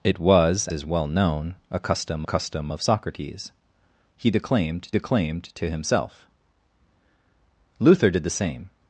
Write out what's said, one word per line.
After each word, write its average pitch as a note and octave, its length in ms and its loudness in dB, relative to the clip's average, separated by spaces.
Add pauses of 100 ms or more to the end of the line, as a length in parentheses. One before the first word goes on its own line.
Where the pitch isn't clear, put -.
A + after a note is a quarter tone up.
It F#2+ 160 0
was, F2+ 520 4
is D2 140 -6
well D#2+ 220 -2
known, E2 480 -2 (160)
a - 80 -6
custom D#2+ 480 -4
custom D#2 500 -6
of D#2 100 -8
Socrates; F#2+ 680 -4 (680)
he A#2 140 2
declaimed F2+ 600 -2
declaimed F2 640 -2
to E2+ 120 -4
himself. D#2+ 600 -4 (1500)
Luther A#2+ 320 6
did F2 100 0
the E2+ 80 -2
same. F2 400 -4 (200)